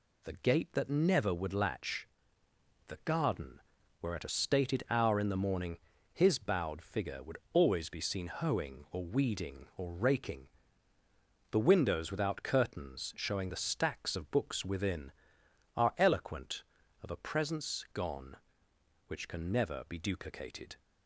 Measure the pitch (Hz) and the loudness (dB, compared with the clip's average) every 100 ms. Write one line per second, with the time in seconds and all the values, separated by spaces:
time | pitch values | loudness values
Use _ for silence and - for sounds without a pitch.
0 | _ _ - 80 120 147 - - 135 143 | _ _ -12 -2 2 2 2 -4 0 2
1 | 165 185 104 87 92 98 98 64 - - | 4 4 2 0 0 0 0 -2 -6 -6
2 | - _ _ _ _ _ _ _ - 78 | -10 _ _ _ _ _ _ _ -14 -8
3 | - 160 143 90 67 67 _ _ _ _ | -2 2 2 0 -8 -12 _ _ _ _
4 | 85 85 - - - 139 131 131 - 117 | -6 -4 -4 -4 2 2 2 -2 0 2
5 | 113 104 104 95 98 92 87 85 _ _ | 4 4 2 2 0 0 -2 -8 _ _
6 | _ - 190 151 - 92 80 78 - 117 | _ 4 4 4 -2 0 -2 -6 -4 -4
7 | 80 67 65 - _ 170 156 90 78 85 | -4 -8 -10 -12 _ 4 6 4 -2 -6
8 | - 95 90 - 160 107 71 67 - 90 | -4 -4 -4 -4 0 0 -2 -10 -8 -6
9 | 87 117 135 95 78 67 71 - 87 85 | 0 2 2 0 -4 -8 -14 -8 -6 0
10 | 120 143 - 69 65 _ _ _ _ _ | 2 2 -2 -8 -12 _ _ _ _ _
11 | _ _ _ _ _ 110 120 196 110 85 | _ _ _ _ _ 4 6 6 6 2
12 | 82 95 98 - - 131 120 - 69 65 | -2 0 0 0 2 2 2 -2 -12 -10
13 | - - - 101 92 87 - - 160 - | -10 -6 -4 -2 -2 -4 -6 -2 -2 -2
14 | - 92 78 143 - - 95 95 98 85 | -6 -6 0 0 0 -8 -4 0 0 -2
15 | 67 _ _ _ _ _ _ - 117 - | -8 _ _ _ _ _ _ 0 0 4
16 | 190 - - 76 65 - - _ _ _ | 4 4 -2 -10 -8 -10 -10 _ _ _
17 | - - - 156 151 156 - - - - | -10 -8 -4 -2 -2 -4 -6 -8 -8 -6
18 | 87 69 65 - _ _ _ _ _ _ | -4 -6 -12 -18 _ _ _ _ _ _
19 | _ - - 85 85 117 - 69 65 85 | _ -8 -6 -6 0 0 0 -4 -8 -6
20 | 101 87 - - 65 - - - _ _ | -4 -4 -6 -8 -10 -10 -14 -16 _ _